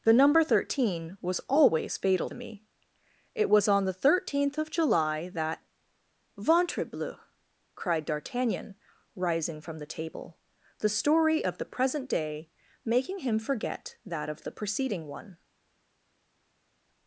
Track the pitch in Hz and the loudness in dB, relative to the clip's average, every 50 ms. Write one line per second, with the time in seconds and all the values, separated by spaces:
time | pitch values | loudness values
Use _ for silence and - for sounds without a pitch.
0 | _ 220 226 240 269 285 294 320 311 - 233 196 - - - 285 254 208 175 165 | _ 6 6 6 6 6 6 4 4 4 2 2 2 0 -2 0 0 0 0 -4
1 | 165 165 190 - - 180 185 - - - - 311 311 247 165 156 - - - - | -6 -8 -10 -6 -4 -4 -4 -4 -4 0 4 6 6 6 4 2 -2 -4 -6 -2
2 | - 190 190 175 151 123 - - 95 95 208 202 _ _ _ _ _ _ _ _ | 0 0 2 2 0 -4 -4 -8 -10 -10 -12 -14 _ _ _ _ _ _ _ _
3 | _ _ _ _ _ _ _ - 107 - 208 208 196 - 202 202 196 92 180 _ | _ _ _ _ _ _ _ -2 2 4 4 4 4 4 2 2 2 -2 -4 _
4 | - 285 349 359 - - - 285 285 285 277 311 311 - - - 330 277 196 165 | 2 2 2 2 -2 -2 -2 0 0 0 0 -4 -6 -4 0 0 2 2 4 2
5 | 156 156 156 156 170 185 180 165 156 156 160 - _ _ _ _ _ _ _ _ | 2 0 -2 -4 -6 -6 -4 -4 -4 -4 -4 -8 _ _ _ _ _ _ _ _
6 | _ _ _ _ _ _ _ - 202 277 330 339 359 330 - 233 165 - - 156 | _ _ _ _ _ _ _ -4 2 4 4 4 4 0 -2 -4 -4 -4 -4 -6
7 | 156 - - - - _ _ _ _ _ _ _ _ _ _ - - 190 165 160 | -6 -6 -6 -10 -20 _ _ _ _ _ _ _ _ _ _ -8 -2 -2 0 0
8 | 151 - 151 147 - - - 247 254 240 202 156 - - 190 _ _ _ _ _ | 0 -2 -4 -4 -4 -6 -2 0 0 0 0 -2 -6 -10 -14 _ _ _ _ _
9 | _ _ _ 185 180 175 165 170 151 - 156 151 - - 160 160 151 - - - | _ _ _ -2 0 0 0 0 -2 -4 -8 -8 -8 -10 -8 -8 -10 -10 -8 -8
10 | 165 160 - - - - - _ _ _ _ _ _ _ _ _ - 208 208 - | -8 -6 -8 -10 -12 -12 -16 _ _ _ _ _ _ _ _ _ -2 0 0 2
11 | - 294 311 320 320 311 320 302 - 185 180 - - - - - 254 262 - 294 | 2 4 4 4 4 4 2 2 0 -2 -4 -4 -10 -8 -2 0 0 0 0 -4
12 | 254 - 226 170 156 156 151 151 170 _ _ _ _ _ _ _ _ 226 226 254 | -2 -2 -2 -2 0 -2 -6 -8 -12 _ _ _ _ _ _ _ _ 0 0 0
13 | 262 - 392 381 277 262 220 220 220 - 269 208 - 156 - - _ - - _ | 0 0 -8 -4 -2 0 0 0 0 -2 -2 -2 -2 -4 -6 -8 _ -16 -18 _
14 | _ 180 170 151 151 147 151 - - 156 - - 214 202 - - 262 262 214 170 | _ -6 -6 -4 -4 -4 -6 -6 -8 -10 -6 -6 -6 -6 -4 -4 -2 -2 -2 -4
15 | 160 147 139 131 - 202 175 _ _ _ _ _ _ _ _ _ _ _ _ _ | -6 -8 -10 -12 -12 -14 -18 _ _ _ _ _ _ _ _ _ _ _ _ _
16 | _ _ _ _ _ _ _ _ _ _ _ _ _ _ _ _ _ _ _ _ | _ _ _ _ _ _ _ _ _ _ _ _ _ _ _ _ _ _ _ _
17 | _ | _